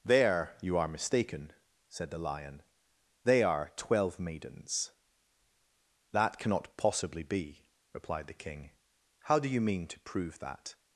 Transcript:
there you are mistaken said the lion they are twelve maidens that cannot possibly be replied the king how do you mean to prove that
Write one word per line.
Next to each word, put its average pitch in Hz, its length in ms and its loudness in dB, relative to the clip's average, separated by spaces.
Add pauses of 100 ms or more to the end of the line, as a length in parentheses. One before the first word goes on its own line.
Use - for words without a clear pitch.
there 110 580 4
you 90 160 0
are 82 100 4
mistaken 78 640 -2 (340)
said 82 220 -8
the 82 80 -10
lion 73 460 -6 (600)
they 123 200 6
are 76 320 2
twelve 98 440 2
maidens - 720 -8 (1200)
that 107 280 2
cannot - 360 -2
possibly 82 460 -2
be 78 480 -6 (240)
replied 78 320 -8
the - 80 -16
king 73 380 -12 (540)
how 151 120 2
do 139 100 0
you 127 140 0
mean 98 240 0
to - 140 -14
prove 85 400 -6
that - 340 -10 (220)